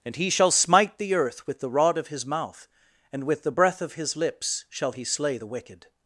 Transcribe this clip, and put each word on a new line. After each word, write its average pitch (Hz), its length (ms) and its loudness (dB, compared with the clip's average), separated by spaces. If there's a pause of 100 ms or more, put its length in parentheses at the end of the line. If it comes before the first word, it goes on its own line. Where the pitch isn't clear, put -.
And 117 120 -10
he 180 140 -2
shall 185 220 4
smite 185 460 4
the 196 160 -2
earth 147 320 0
with - 140 -6
the 135 100 -6
rod 156 280 2
of 156 100 -6
his 139 180 -8
mouth, 139 420 -8 (440)
and 135 120 -6
with 143 200 -2
the 147 80 -2
breath 180 320 2
of 165 120 -8
his 156 220 -6
lips - 540 -4
shall 131 240 -4
he 123 100 -10
slay 143 340 -2
the 110 120 -8
wicked. 107 400 -12 (180)